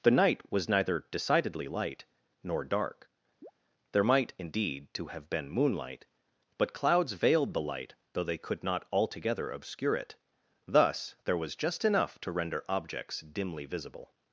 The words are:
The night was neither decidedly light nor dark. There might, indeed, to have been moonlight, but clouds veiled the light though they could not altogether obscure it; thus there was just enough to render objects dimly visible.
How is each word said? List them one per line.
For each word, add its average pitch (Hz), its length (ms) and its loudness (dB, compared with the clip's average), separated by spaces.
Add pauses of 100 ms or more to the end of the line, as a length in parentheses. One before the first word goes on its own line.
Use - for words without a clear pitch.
The 120 80 8
night 151 300 4 (100)
was 95 180 0
neither 95 420 2
decidedly 87 560 0
light 82 380 -6 (360)
nor 82 220 -2
dark. 95 440 -4 (840)
There 101 120 4
might, 123 360 4
indeed, 80 540 -4
to 82 140 -6
have 78 220 -10
been 76 200 -4
moonlight, 90 560 -2 (520)
but 107 160 0
clouds 156 380 2
veiled 123 420 2
the 80 80 0
light 67 320 -6 (200)
though 90 100 0
they 82 160 -2
could - 240 -4
not 92 280 0
altogether 98 600 0
obscure - 440 -4
it; - 200 -8 (500)
thus 101 480 4 (120)
there 90 120 2
was 80 180 -4
just 175 300 -2
enough 202 360 2
to 92 100 -4
render 82 360 -2
objects 82 520 -4
dimly 80 460 -6
visible. 69 500 -8 (160)